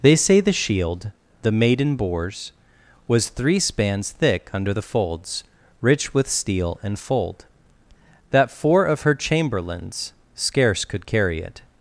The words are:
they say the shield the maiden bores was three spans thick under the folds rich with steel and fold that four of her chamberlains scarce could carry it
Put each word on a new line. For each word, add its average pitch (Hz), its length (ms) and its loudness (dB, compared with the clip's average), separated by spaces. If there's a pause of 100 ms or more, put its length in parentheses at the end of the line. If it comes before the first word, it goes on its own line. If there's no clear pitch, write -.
they 147 140 8
say 196 240 4
the 202 120 2
shield 92 600 -2 (320)
the 113 80 2
maiden 127 440 2
bores 90 580 -4 (560)
was 117 220 2
three 160 300 0
spans 101 520 -2
thick 110 420 0
under 98 200 -2
the 101 100 -2
folds 87 640 -4 (380)
rich 135 320 2
with 135 160 0
steel 90 540 -4
and 101 160 -6
fold 95 460 -6 (880)
that 135 200 4
four 170 340 2
of 151 160 -2
her 151 140 2
chamberlains 95 1000 -4 (220)
scarce - 500 0
could - 200 -8
carry 92 360 0
it 90 200 -14 (200)